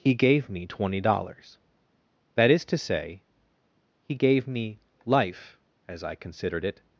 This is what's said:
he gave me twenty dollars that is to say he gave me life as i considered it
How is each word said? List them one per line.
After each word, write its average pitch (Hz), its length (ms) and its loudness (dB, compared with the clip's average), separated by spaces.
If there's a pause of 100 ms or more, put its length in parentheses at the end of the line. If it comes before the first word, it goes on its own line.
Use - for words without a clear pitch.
he 131 120 4
gave 135 340 2
me 90 160 -8
twenty 95 380 -4
dollars 95 560 -4 (800)
that 117 160 6
is 170 140 2
to 165 120 -2
say 82 460 -6 (760)
he - 140 -10
gave 135 340 2
me 117 320 -8 (280)
life 113 520 -2 (300)
as 87 160 -12
i 82 100 -8
considered 85 520 -6
it - 160 -8 (180)